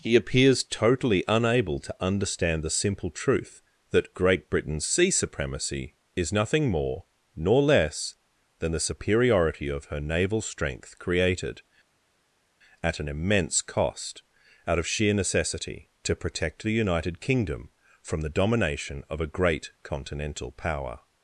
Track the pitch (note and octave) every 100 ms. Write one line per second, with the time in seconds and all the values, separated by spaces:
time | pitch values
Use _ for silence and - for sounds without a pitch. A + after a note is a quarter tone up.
0 | A2+ A#2 - B2+ C3+ B2 - - A2 C3
1 | C3 F#2 - A2 A#2 B2 F#2 C#2 - -
2 | F#2 G2 G2 - E2+ D#2+ D2+ - G#2 G2
3 | F2+ - - B2 - - _ _ _ F2+
4 | - - F2+ F#2+ - F2 C#2 D#2 - -
5 | F#3 - - - C#2 C2+ - C#2 B1+ _
6 | _ - E2+ G#2 G#2+ D#3 C#3+ E2 C2+ B1+
7 | - _ _ - E2+ B2+ C#3+ B2+ D2+ -
8 | - - _ _ _ _ E2 D#2+ - -
9 | - A2 B2 G2+ E2 - C#2+ C#2+ - D2+
10 | D2 E2 F#2+ A2 - - D2+ A#1+ - -
11 | - F2+ F#2 F2+ B1+ A1 _ _ _ _
12 | _ _ _ _ _ _ _ _ E2 -
13 | D2 D2 F2 G#2 E2 - - - D2+ -
14 | - - _ _ _ _ - E2+ E2 -
15 | G#2 G#2 F#2 F#2+ D#2+ D#2 - - _ _
16 | B2 A2+ E2+ - D#2+ - A2 A2 G#2 E2+
17 | F2 E2+ - C3 F2+ B1 B1+ _ _ _
18 | - D#2+ D#2 D#2 F#2 A#2 E2 C#2+ - C#2+
19 | - D2+ D#2+ - F2+ D2+ - _ - D2
20 | C2 D2 D2 D2 B1 - F2 D2 C2 A1+
21 | _ _